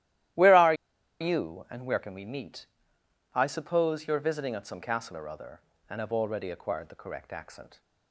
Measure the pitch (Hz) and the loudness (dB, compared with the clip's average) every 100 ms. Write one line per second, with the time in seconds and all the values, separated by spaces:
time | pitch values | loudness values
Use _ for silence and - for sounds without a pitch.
0 | _ _ _ - 190 180 170 160 _ _ | _ _ _ 6 10 10 8 4 _ _
1 | _ _ 165 165 82 90 - 120 127 110 | _ _ -2 -2 -2 -10 -12 -12 -2 -2
2 | 104 95 98 139 101 - - _ _ _ | -4 -12 -10 -10 -10 -16 -20 _ _ _
3 | _ _ _ 127 139 - 151 170 165 156 | _ _ _ 0 0 0 0 2 2 -2
4 | 151 147 151 151 139 107 - 92 120 113 | -2 -2 0 -2 -4 -6 -8 -12 -4 -4
5 | - 85 76 76 62 76 _ _ _ 107 | -4 -10 -10 -12 -14 -16 _ _ _ -8
6 | 107 113 107 107 95 85 - 82 82 - | -4 -2 -2 -4 -6 -8 -6 -6 -8 -14
7 | 95 71 - 87 78 - - - _ _ | -12 -12 -10 -14 -14 -20 -20 -20 _ _
8 | _ | _